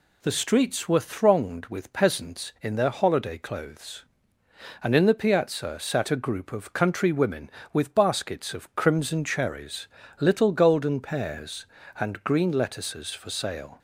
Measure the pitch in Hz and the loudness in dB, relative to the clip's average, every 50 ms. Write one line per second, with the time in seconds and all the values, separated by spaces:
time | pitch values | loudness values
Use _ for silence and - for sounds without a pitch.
0 | _ _ _ _ _ 151 - - - - 208 254 269 - - - - - 165 160 | _ _ _ _ _ -4 -4 -4 -2 2 2 2 2 2 -2 -8 -2 0 0 0
1 | - - - - 220 214 196 170 110 92 85 85 90 - 95 95 - - - - | 0 -2 -6 4 6 6 6 6 2 -4 -6 -10 -10 -8 -10 -10 -10 -10 0 2
2 | 196 185 - - 85 80 - - - - _ _ - 110 107 110 123 135 - - | 4 4 4 0 -8 -12 -12 -12 -14 -14 _ _ -6 -4 0 0 0 0 0 2
3 | - 185 160 139 110 87 82 - - - 104 85 76 71 76 - - - - - | 2 2 2 2 0 -2 -10 -10 -10 -8 -8 -8 -8 -12 -16 -18 -18 -18 -18 -18
4 | _ _ _ _ _ _ _ _ _ _ _ - - - - - - 113 120 151 | _ _ _ _ _ _ _ _ _ _ _ -20 -20 -20 -16 -6 -2 2 4 6
5 | 180 214 220 220 - 220 202 175 - - - - - 85 78 80 - - - 123 | 6 6 4 4 2 2 2 2 0 -2 -8 -8 -8 -8 -8 -8 -8 -2 -2 0
6 | 113 - 156 131 - 131 110 92 92 - - 107 - - _ - 175 180 175 - | 0 0 -2 -2 -2 -4 -4 -4 -6 -8 -12 -12 -12 -10 _ 2 2 2 2 2
7 | - 180 156 139 139 107 87 78 71 - - - - - - 151 143 - _ 214 | 0 0 2 2 0 0 0 -8 -12 -16 -18 -20 -20 -2 -2 -2 -2 2 _ 4
8 | 202 185 143 - - - 127 - - - - 87 - _ _ - - 165 156 160 | 4 4 2 -2 -6 -8 -10 -10 -8 -10 -10 -10 -12 _ _ 2 2 4 4 2
9 | 147 - 160 160 151 - - - 135 95 71 71 73 73 - - - _ _ - | 0 -2 -4 -4 -4 -4 -4 -2 -2 -4 -4 -8 -12 -12 -14 -14 -14 _ _ -20
10 | - - - - 143 170 196 - 226 208 175 143 170 165 160 156 143 147 143 135 | -20 -20 -6 0 2 2 4 4 2 2 4 6 6 6 6 4 2 -2 -2 -4
11 | - - 156 143 107 80 73 76 76 - - - - _ _ - - - - - | -4 -6 -6 -4 -4 -6 -6 -10 -12 -12 -14 -14 -16 _ _ -20 -20 -20 -6 -4
12 | 110 107 104 - _ - 143 156 180 185 147 135 123 - - - - - - 80 | -4 -4 -4 -8 _ 0 2 2 2 2 2 0 -2 -2 -4 -10 -10 -10 -10 -10
13 | 76 - - - - 92 - - - 101 87 76 69 73 73 _ | -12 -12 -12 -12 -12 -10 -8 -6 -6 -6 -6 -8 -12 -14 -16 _